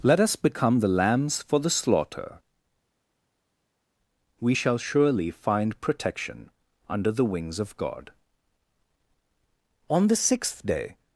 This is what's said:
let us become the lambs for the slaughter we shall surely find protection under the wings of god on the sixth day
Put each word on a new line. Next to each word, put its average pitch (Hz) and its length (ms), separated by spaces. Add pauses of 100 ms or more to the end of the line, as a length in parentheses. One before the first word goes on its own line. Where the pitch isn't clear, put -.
let 147 160
us 214 160
become 127 440
the 107 80
lambs 110 580
for 147 140
the 151 80
slaughter - 720 (2000)
we 123 160
shall 123 240
surely 123 540
find 107 500
protection - 720 (400)
under 104 200
the 123 140
wings 85 340
of 104 200
god 69 320 (1800)
on 185 200
the 220 80
sixth - 500
day 73 300 (180)